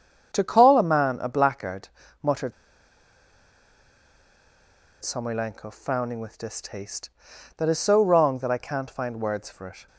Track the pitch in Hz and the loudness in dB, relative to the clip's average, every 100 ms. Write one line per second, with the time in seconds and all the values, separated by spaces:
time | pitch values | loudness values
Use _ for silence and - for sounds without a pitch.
0 | _ _ _ - 190 226 254 277 175 151 | _ _ _ -4 0 6 8 8 4 2
1 | 135 123 123 139 139 127 98 95 - _ | 0 -2 -6 0 0 0 -10 -10 -14 _
2 | - _ 147 139 131 _ _ _ _ _ | -20 _ -4 -2 -6 _ _ _ _ _
3 | _ _ _ _ _ _ _ _ _ _ | _ _ _ _ _ _ _ _ _ _
4 | _ _ _ _ _ _ _ _ _ _ | _ _ _ _ _ _ _ _ _ _
5 | - 131 117 113 113 104 110 - - 127 | -10 -8 -6 -6 -6 -10 -18 -12 -6 -4
6 | 120 117 110 _ 110 - - 104 101 - | -4 -8 -10 _ -12 -10 -12 -12 -12 -14
7 | - _ - - - _ 160 160 - 208 | -16 _ -20 -20 -20 _ -2 0 2 4
8 | 196 170 151 131 127 123 - 139 135 - | 6 6 4 0 -2 -4 -4 -8 -8 -8
9 | 123 113 110 104 - - 95 - - | -8 -4 -4 -4 -8 -16 -16 -16 -20